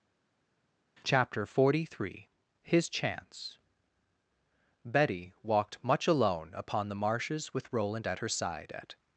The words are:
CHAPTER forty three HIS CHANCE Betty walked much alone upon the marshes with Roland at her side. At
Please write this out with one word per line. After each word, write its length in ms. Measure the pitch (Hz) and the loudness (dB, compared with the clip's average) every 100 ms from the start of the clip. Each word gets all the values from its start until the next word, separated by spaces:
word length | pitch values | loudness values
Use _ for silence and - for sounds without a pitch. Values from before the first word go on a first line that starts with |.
| _ _ _ _ _ _ _ _ _ _ | _ _ _ _ _ _ _ _ _ _
CHAPTER 420 | - 135 123 - 101 | 0 2 2 -2 -2
forty 420 | - 135 151 165 | 4 4 4 -4
three 420 | - 98 - - _ _ _ | -8 -8 -8 -20 _ _ _
HIS 240 | - 170 - | 0 2 2
CHANCE 720 | - 123 82 - - - - _ _ _ _ _ _ _ _ _ _ _ _ | -4 -4 -6 -14 -16 -16 -18 _ _ _ _ _ _ _ _ _ _ _ _
Betty 480 | 123 139 147 92 92 _ | 0 2 2 0 -8 _
walked 340 | 107 107 104 - | 2 2 2 -6
much 240 | 120 151 - | 0 2 4
alone 460 | 151 107 85 80 | 4 4 2 -6
upon 320 | 95 - 107 101 | -12 -4 -2 -2
the 80 | |
marshes 580 | 101 104 117 - 156 - | -2 0 0 -4 -6 -6
with 180 | 131 - | -8 -4
Roland 340 | 117 104 110 101 | -2 -2 -2 -4
at 120 | 92 | -4
her 120 | 113 | -4
side. 420 | - 92 78 - | -4 -4 -6 -10
At 220 | - - - _ | -14 -14 -20 _